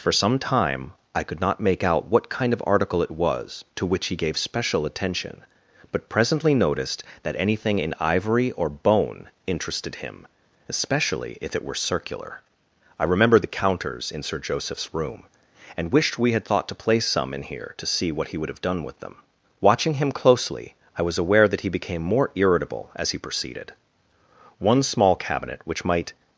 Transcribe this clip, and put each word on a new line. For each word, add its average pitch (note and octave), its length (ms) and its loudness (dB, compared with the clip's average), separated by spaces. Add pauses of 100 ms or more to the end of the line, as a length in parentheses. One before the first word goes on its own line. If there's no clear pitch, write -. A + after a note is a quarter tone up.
For E2+ 100 2
some A#2 280 2
time D#2+ 540 0 (200)
I E2+ 80 -2
could - 180 -8
not F#2 200 0
make F#2+ 240 0
out E2+ 260 0
what A2 180 2
kind B2 260 -2
of - 120 -4
article F#2+ 380 2
it - 80 -4
was D2+ 540 -4 (100)
to - 100 -4
which F2+ 220 -2
he F#2 80 -4
gave D#2 200 -2
special - 520 -2
attention, - 580 -6 (460)
but - 180 -4
presently D3 460 2
noticed D2 480 0 (180)
that D2+ 160 -4
anything G#2 400 0
in D#2+ 220 -2
ivory G#2 540 2
or E2+ 140 -2
bone D2 600 2 (160)
interested E2 520 -4
him, G#1 280 -12 (420)
especially B1 720 -4
if - 160 -8
it - 80 -2
were C2+ 120 -8
circular. - 680 -6 (580)
I - 40 2
remembered G2 400 6
the - 120 -8
counters E2 560 -2
in D2+ 120 -8
Sir D#2 160 -6
Joseph's - 560 -6
room, D#2+ 300 -6 (520)
and E2 160 -2
wished D3+ 260 2
we A#2+ 140 4
had A2+ 140 -2
thought - 240 0
to - 80 -10
place A2+ 300 2
some C2+ 280 -2
in C#2 80 -8
here - 340 -12
to E2 100 -10
see E2+ 260 -2
what D2 160 -4
he - 80 -8
would D#2 120 -4
have - 120 -12
done F2+ 240 -2
with - 160 -12
them. G1+ 160 -14 (440)
Watching A#2 340 4
him C#3 180 0
closely, - 640 2 (200)
I F2 60 0
was E2+ 160 0
aware G2+ 300 6
that F#2+ 140 -2
he G2+ 60 -2
became E2+ 340 -4
more A2 340 0
irritable E2+ 580 0
as - 160 -4
he - 80 -6
proceeded. - 540 -10 (840)
One A#2+ 260 6
small F#2+ 320 4
cabinet, C2 480 -6
which - 200 -6
might F2 280 0 (240)